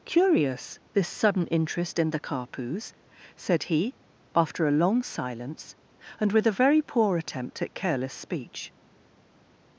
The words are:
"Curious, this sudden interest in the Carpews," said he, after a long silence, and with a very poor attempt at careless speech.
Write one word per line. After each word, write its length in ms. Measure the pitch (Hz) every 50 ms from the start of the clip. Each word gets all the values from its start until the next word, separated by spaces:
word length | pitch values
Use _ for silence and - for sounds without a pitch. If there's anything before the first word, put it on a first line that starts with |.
| _
"Curious, 720 | - - 330 370 392 339 202 147 135 127 - - - - - _ _ _
this 140 | 202 175
sudden 400 | - - - - 208 185 185 170
interest 520 | - - 165 160 - - 170 175 - - 175
in 100 | 160 160
the 100 | 151 143
Carpews," 760 | - - 156 127 123 - - - 120 120 151 208 - - - _ _ _ - - - - -
said 280 | - - - 180 156 -
he, 320 | - 170 147 190 240 - _ _ _ _ _ _ _ _
after 320 | 165 165 - - - 165
a 40 | 147
long 320 | 147 151 170 185 220 247 240
silence, 720 | - - - 131 127 123 113 120 127 160 - - - - _ _ _ _ _ - - - -
and 120 | 214 202
with 160 | 202 220 214
a 40 | 226
very 300 | 196 - 254 277 302 311
poor 360 | 294 - - 240 220 208 180
attempt 440 | 165 - - - 139 123 135 _ -
at 120 | - - _
careless 400 | - - 185 147 123 127 131 -
speech. 600 | - - _ 180 147 123 - - - - - _ _ _ _ _ _ _ _ _ _ _ _ _ _ _ _ _ _ _ _ _